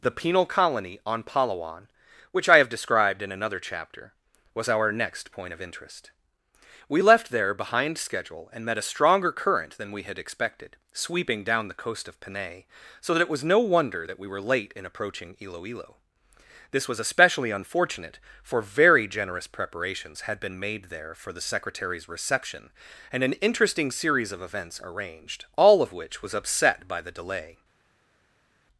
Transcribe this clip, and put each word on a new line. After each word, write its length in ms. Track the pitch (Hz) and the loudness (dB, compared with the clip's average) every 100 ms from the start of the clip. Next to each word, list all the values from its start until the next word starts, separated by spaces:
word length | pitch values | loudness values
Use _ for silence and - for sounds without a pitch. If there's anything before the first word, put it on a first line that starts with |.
The 80 | 123 | -2
Penal 360 | - 165 185 180 | -2 2 2 2
Colony 520 | - 180 120 95 95 | 4 2 2 -6 -10
on 160 | 107 113 | -4 -4
Palawan, 640 | - 139 127 92 82 82 101 _ _ - - | -2 0 0 -2 -6 -10 -18 _ _ -20 -4
which 180 | 185 180 | -2 8
I 80 | 160 | 8
have 120 | 127 | 8
described 520 | 117 - 113 101 98 | 0 2 4 4 2
in 100 | 98 | -6
another 280 | 95 107 95 | -4 -4 -4
chapter, 540 | - 87 80 - - _ _ _ _ | -8 -10 -10 -16 -20 _ _ _ _
was 120 | 113 117 | -6 0
our 240 | 110 107 | 2 2
next 400 | 107 107 - - | 0 -4 -6 -14
point 220 | - 90 | -12 -12
of 80 | 85 | -10
interest. 480 | 87 - 69 - - _ _ _ _ _ - - - | -12 -12 -18 -20 -20 _ _ _ _ _ -20 -20 -2
We 140 | 147 | 4
left 260 | 196 226 - | 8 8 6
there 240 | 120 98 | 0 0
behind 460 | 101 101 120 143 160 | -2 0 0 0 -4
schedule 500 | - 98 85 82 82 | -6 -6 -8 -14 -14
and 140 | 117 | -8
met 140 | 113 110 | -4 -4
a 100 | - | -4
stronger 420 | - 151 190 180 | 4 6 6 2
current 460 | - 196 143 80 - | -2 0 0 -2 -12
than 140 | 101 | -10
we 100 | 101 | -8
had 160 | 98 95 | -8 -10
expected, 580 | - - 117 - - - _ | -10 -4 -4 -4 -20 -20 _
sweeping 520 | - - 175 175 107 | -10 -4 -2 -2 -4
down 240 | 101 113 104 | 0 -2 -2
the 80 | |
coast 320 | - 117 110 - | -8 -8 -8 -12
of 120 | - | -14
Panay, 460 | - 98 92 90 _ - - - | -12 -10 -10 -12 _ -20 -20 -10
so 140 | - | 0
that 80 | 165 | 2
it 80 | 170 | 2
was 140 | 147 | 0
no 160 | 151 202 | 4 4
wonder 480 | 233 170 135 92 | 6 4 4 -4
that 160 | 82 95 | -8 -10
we 60 | 98 | -8
were 140 | 98 | -6
late 300 | 104 131 101 104 | 0 0 0 -12
in 80 | |
approaching 500 | 92 - 104 - 87 82 | -14 -6 -6 -6 -14 -14
Iloilo. 560 | 98 85 95 117 - _ _ _ _ _ _ - - | -14 -12 -10 -12 -14 _ _ _ _ _ _ -20 -4
This 160 | 135 - | -4 -2
was 140 | 113 | -4
especially 500 | 110 - 175 - 120 | -2 6 6 6 -2
unfortunate, 680 | 101 92 175 175 - 82 - - - | -4 -2 -2 -2 -4 -12 -18 -20 -20
for 200 | - 123 | -4 -4
very 440 | 98 - 170 151 104 | -2 6 8 8 4
generous 400 | 107 95 90 - | -6 -6 -6 -10
preparations 720 | - 92 85 90 92 - 76 | -8 -8 -6 -6 -8 -12 -12
had 180 | - 101 | -8 -8
been 220 | 98 92 | -8 -8
made 240 | 101 107 | -8 -8
there 280 | 87 82 78 | -12 -14 -14
for 200 | 82 101 | -14 -14
the 80 | 87 | -10
Secretary's 680 | - 110 - - 92 87 80 | -6 -6 -6 -8 -8 -8 -10
reception 640 | 82 - 131 - - - _ - - - | -10 -4 -4 -4 -14 -18 _ -20 -20 -10
and 140 | 127 | -2
an 80 | 131 | -2
interesting 580 | - 214 233 214 - 139 | 0 -2 2 0 0 -4
series 400 | - 160 139 104 | -2 -2 -2 -2
of 120 | 92 | -8
events 360 | 90 104 85 - | -8 -8 -10 -14
arranged, 680 | 90 104 95 80 76 - - - | -10 -10 -10 -14 -16 -16 -8 6
all 260 | 196 196 | 8 8
of 80 | 123 | 4
which 320 | 90 80 - | -4 -12 -12
was 120 | 101 | -6
upset 520 | 104 - - 147 - 90 | -6 -2 2 2 2 -6
by 140 | 87 | -8
the 100 | 87 | -8
delay. 480 | 85 87 95 80 - _ _ _ _ _ _ _ _ _ _ _ | -12 -8 -8 -8 -20 _ _ _ _ _ _ _ _ _ _ _